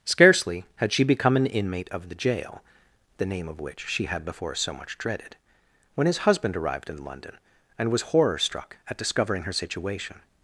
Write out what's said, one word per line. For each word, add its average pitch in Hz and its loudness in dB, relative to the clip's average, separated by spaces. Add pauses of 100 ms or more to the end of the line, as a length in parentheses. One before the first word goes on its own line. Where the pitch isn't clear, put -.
Scarcely 170 6 (100)
had 107 -2
she - 2
become 131 4
an 131 4
inmate 92 -2
of 90 -8
the 90 -12
jail, 107 -4 (540)
the 95 -2
name 90 -4
of 80 -12
which 71 -10
she - -4
had 82 -6
before 82 -8
so - -4
much 67 -12
dreaded, - -6 (580)
when 143 2
his 175 2
husband 120 2
arrived 73 -4
in 73 -12
London, 67 -14 (460)
and 113 0
was 120 2
horror 131 4
struck - -6 (100)
at - -8
discovering 104 -2
her 95 -6
situation. 90 -6 (280)